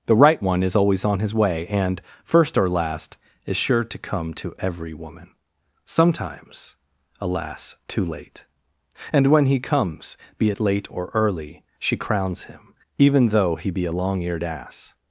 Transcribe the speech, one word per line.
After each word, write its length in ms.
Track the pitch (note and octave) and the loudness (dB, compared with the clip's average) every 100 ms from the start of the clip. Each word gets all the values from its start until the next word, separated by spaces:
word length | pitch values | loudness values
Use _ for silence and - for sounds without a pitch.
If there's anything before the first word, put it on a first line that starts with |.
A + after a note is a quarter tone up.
| - | 4
The 80 | |
right 280 | A2 C#3+ - | 6 6 4
one 220 | F#2+ F2+ | 0 2
is 120 | F#2+ G2+ | 2 2
always 280 | G2+ G2 | 2 2
on 160 | G#2+ G2 | 0 0
his 140 | G#2 | -2
way, 340 | A2 G2+ E2 F2 | 0 0 0 -2
and, 340 | G#2 F#2 F#2 - - | -2 0 -4 -8 -20
first 340 | - E3+ D#3 B2 | 2 2 4 2
or 120 | F#2+ | 0
last, 480 | F2 D#2+ D#2+ - - _ _ - | 0 -2 -6 -10 -14 _ _ -4
is 120 | F#2+ | -4
sure 260 | - A#2+ | 0 0
to 140 | A#2 - | 0 -10
come 360 | - F#2 D#2+ D#2+ | -6 -4 -4 -6
to 180 | F2 - | -10 -4
every 340 | F#2+ E2+ E2 | -6 -4 -10
woman 380 | D#2 D#2+ D#2+ F2 _ _ _ _ _ - | -10 -12 -14 -20 _ _ _ _ _ -2
sometimes, 880 | - E3+ E3 E2+ D2+ - - - _ _ _ _ _ | 4 4 2 -6 -10 -18 -18 -18 _ _ _ _ _
alas! 560 | F#2 F2 D#2+ D2+ - - - | -4 -2 -4 -10 -12 -12 -6
too 180 | - F2+ | -4 -4
late 400 | D2+ - - _ _ _ _ _ - - | -6 -12 -20 _ _ _ _ _ -20 -2
and 200 | D3 C3+ | 2 6
when 160 | D#3 C3+ | 4 4
he 120 | C3+ | 0
comes, 580 | - D3 G2 D2+ - - - _ | 0 0 0 -4 -10 -12 -18 _
be 140 | G#2+ | 0
it 100 | G2+ | 2
late 280 | G#2+ G2+ - | 0 0 -4
or 200 | F#2 F2+ | -8 -4
early, 500 | A2 A2 E2+ D2+ E2 _ _ | 0 0 -2 -8 -16 _ _
she 160 | - | -4
crowns 500 | A2 - G#2 F#2+ F2 | -4 -2 -2 -2 -4
him, 280 | - D#2+ - _ _ - | -10 -18 -20 _ _ 4
even 300 | C#3 C3+ A#2 | 4 6 4
though 280 | G#2 F#2 | 4 2
he 160 | D#2+ G2 | 0 -2
be 140 | F2+ | -2
a 60 | F2 | -2
long 300 | F2 F#2 F#2+ | -2 -2 -2
eared 220 | F2 E2+ | -2 -4
ass. 520 | E2+ D#2 - - - _ _ | -4 -6 -12 -16 -16 _ _